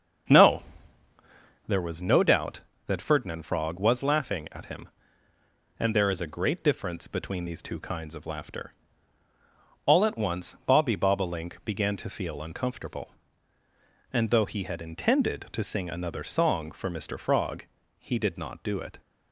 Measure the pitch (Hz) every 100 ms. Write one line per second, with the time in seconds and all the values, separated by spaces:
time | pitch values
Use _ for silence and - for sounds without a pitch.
0 | _ _ - 147 196 - - - - _
1 | _ _ _ - - _ - 98 85 82
2 | 90 143 180 92 78 - _ _ - 95
3 | - 147 95 82 - 85 80 87 104 127
4 | 139 151 - 90 - - - - - _
5 | _ _ _ _ _ _ _ _ 113 107
6 | 101 87 82 87 95 175 156 135 95 85
7 | - 95 - 92 85 82 - 104 - 85
8 | 80 78 80 78 - - - _ _ _
9 | _ _ _ _ _ _ _ _ - 165
10 | 208 117 101 87 - - - 139 139 98
11 | 98 98 90 85 85 - - 98 101 101
12 | 101 - 87 73 80 82 123 - 80 76
13 | - _ _ _ _ _ _ _ _ _
14 | _ 123 113 117 104 104 87 85 80 80
15 | - 277 170 71 - - 104 101 90 82
16 | 87 78 - - 165 87 78 - 92 85
17 | - - - 135 80 85 - _ _ _
18 | - 120 101 85 76 - - 98 - -
19 | _ _ _